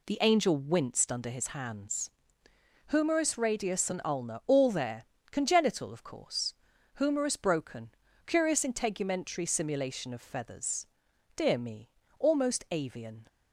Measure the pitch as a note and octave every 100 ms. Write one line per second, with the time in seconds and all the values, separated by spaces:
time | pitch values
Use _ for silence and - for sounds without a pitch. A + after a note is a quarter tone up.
0 | - G#3 A3 A3 G3 D3 C#3+ F3 B2+ -
1 | - B2 A#2+ B2 - D3 B2 G#2 G2+ -
2 | - _ _ _ _ _ _ _ - D4+
3 | D#4 D#4+ D4+ - A3+ G#3+ F#3+ F3+ - F3+
4 | D#3+ C#3 A#2+ A2+ - C4+ C4 F#3 A#2+ A2+
5 | - _ _ - C4+ F4 D4+ - G#2 A#2
6 | - A2 G#2 - - _ _ _ _ -
7 | C#4+ D4 C#4+ - G3 E3 - A#2+ A2+ _
8 | _ _ - E4+ D#4+ D4+ C4+ A#3+ A3+ G3
9 | G3 F#3 - - E3+ - D#3 C#3+ C3 -
10 | B2+ A#2+ - C3 A#2 - - - - _
11 | _ _ _ - D4+ C3 A#2+ A2 A2 _
12 | _ _ D4+ D4+ B3+ - - E3 C3+ A#2+
13 | A2+ A2 A2 _ _